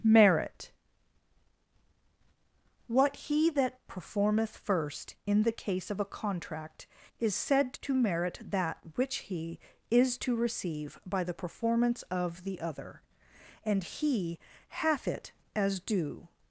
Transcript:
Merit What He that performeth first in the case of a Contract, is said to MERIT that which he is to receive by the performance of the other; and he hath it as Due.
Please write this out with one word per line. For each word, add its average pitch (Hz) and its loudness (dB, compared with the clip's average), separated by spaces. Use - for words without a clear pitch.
Merit 208 6
What 262 4
He 311 2
that 269 -2
performeth 208 -2
first - -2
in 208 4
the 226 2
case 185 -4
of 190 -4
a 202 0
Contract, 165 -8
is 214 0
said 269 2
to - -4
MERIT 180 0
that 175 -2
which 262 -2
he 165 -6
is 247 4
to 247 -2
receive 165 -4
by 185 -2
the 170 -4
performance 233 -2
of 180 -4
the 196 -6
other; 175 -8
and 196 0
he 190 -2
hath - 0
it - -6
as 196 0
Due. 160 -4